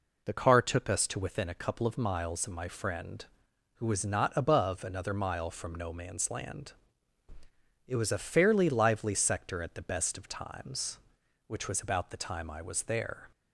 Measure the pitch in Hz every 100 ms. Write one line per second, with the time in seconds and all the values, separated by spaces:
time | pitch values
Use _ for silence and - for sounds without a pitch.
0 | _ _ - - 131 123 - 127 - 98
1 | - 104 92 - 87 85 - - 113 135
2 | 110 90 85 85 - 85 90 - 101 85
3 | 92 98 - _ _ _ _ _ 117 101
4 | 101 104 123 - 127 151 95 90 92 92
5 | 90 101 95 87 82 - 87 82 85 85
6 | 90 101 - 120 127 147 139 - _ _
7 | _ _ - - - _ _ _ - 123
8 | 107 101 - 165 196 208 175 120 110 110
9 | 110 98 - 95 - 90 82 - 90 90
10 | - - - - - - - - - -
11 | _ _ _ _ _ 110 - 98 - 92
12 | - - - 85 80 78 87 90 - 113
13 | - - - _ _